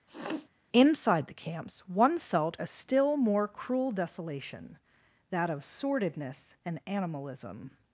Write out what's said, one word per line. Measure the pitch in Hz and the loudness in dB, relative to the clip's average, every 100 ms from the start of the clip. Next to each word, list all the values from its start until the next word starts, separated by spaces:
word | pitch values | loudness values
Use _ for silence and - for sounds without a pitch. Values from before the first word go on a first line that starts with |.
| _ - - 320 - _ _ | _ -12 -6 -6 -8 _ _
Inside | 233 277 311 233 170 139 | 8 8 6 2 2 0
the | |
camps | - 165 160 - - - | -10 -8 -8 -10 -14 -6
one | 185 247 339 | 4 4 4
felt | - 170 156 - | 0 0 0 -4
a | 175 | -10
still | - - 262 277 294 | -10 0 2 4 4
more | 233 202 208 | 2 2 0
cruel | - - 254 262 | -6 -4 -2 0
desolation | 190 170 - 165 139 - 95 87 - _ _ _ _ _ | -2 -4 -6 -8 -8 -10 -14 -16 -20 _ _ _ _ _
that | 180 170 | -2 -2
of | 147 | -4
sordidness | - - 277 277 190 151 139 143 - - | -8 -6 -2 0 0 -2 -8 -10 -18 -12
and | 175 165 - | -8 -8 -4
animalism. | 202 180 147 139 123 107 92 143 _ _ | -4 -4 -6 -8 -10 -12 -12 -14 _ _